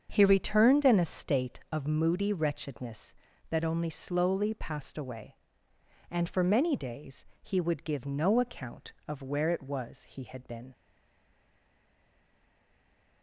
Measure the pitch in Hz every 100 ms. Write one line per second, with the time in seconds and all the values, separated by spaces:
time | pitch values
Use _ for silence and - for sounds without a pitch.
0 | - - 196 196 - 214 233 285 277 208
1 | 170 - - 139 127 - - 156 139 156
2 | 165 170 202 185 151 - - - 120 110
3 | - - _ _ - 160 160 165 170 -
4 | - 175 180 190 208 220 - 151 - -
5 | 131 113 120 _ _ _ _ _ _ _
6 | - 175 170 - 180 214 339 269 127 123
7 | 151 - - _ - 185 165 160 - 143
8 | 139 139 170 233 247 - 123 120 - -
9 | - 147 135 143 160 175 135 139 123 135
10 | - - 120 127 - 117 127 127 _ _
11 | _ _ _ _ _ _ _ _ _ _
12 | _ _ _ _ _ _ _ _ _ _
13 | _ _